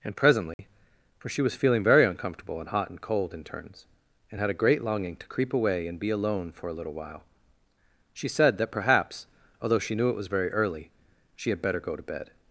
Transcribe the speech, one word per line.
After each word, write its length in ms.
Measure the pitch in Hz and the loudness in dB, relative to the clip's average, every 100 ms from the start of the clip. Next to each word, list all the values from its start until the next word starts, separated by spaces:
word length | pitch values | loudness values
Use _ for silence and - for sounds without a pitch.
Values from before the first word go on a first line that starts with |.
And 120 | - | -10
presently, 520 | - 143 120 80 - - _ _ _ _ _ | 4 4 4 -2 -10 -16 _ _ _ _ _
for 100 | 120 | -8
she 140 | - | -2
was 100 | 131 | -2
feeling 300 | - 135 117 | 2 2 4
very 220 | 101 143 | 6 8
uncomfortable 540 | 110 90 95 82 - 82 | 6 2 -6 -8 -8 -8
and 100 | 80 | -2
hot 200 | 104 95 | -2 -2
and 120 | 87 | -8
cold 340 | - 107 92 | -2 0 0
in 100 | 85 | -6
turns, 420 | - 80 82 - - _ _ _ _ | -10 -12 -12 -20 -20 _ _ _ _
and 80 | 98 | -4
had 120 | 101 | -2
a 100 | 92 | 2
great 240 | 110 151 | 4 4
longing 320 | 113 107 90 82 | 0 -2 -4 -8
to 100 | - | -8
creep 260 | - 131 | -4 -2
away 340 | 135 110 90 85 | 0 2 0 -2
and 120 | 85 | -4
be 120 | 104 | -4
alone 420 | 107 104 101 85 | -2 0 -2 -4
for 160 | - 90 | -8 -8
a 60 | |
little 180 | 82 82 | -6 -8
while, 320 | 76 78 76 _ _ _ _ _ _ _ _ _ | -8 -10 -14 _ _ _ _ _ _ _ _ _
she 160 | - 139 | -8 -6
said 300 | - 151 98 | 4 4 4
that 140 | 110 | -2
perhaps, 540 | 110 113 120 - - - _ _ _ | 0 4 4 2 -12 -18 _ _ _
although 200 | 117 113 | 0 0
she 160 | - | 2
knew 160 | 110 123 | 0 0
it 60 | 110 | -2
was 120 | 92 | -2
very 220 | 95 90 | -2 0
early, 400 | 107 107 80 78 _ _ _ _ | 0 0 -2 -12 _ _ _ _
she 160 | - 117 | -6 -2
had 120 | 92 | 0
better 180 | 98 90 | 0 -2
go 160 | 85 76 | -4 -8
to 60 | |
bed. 280 | - 76 - _ _ | -6 -8 -10 _ _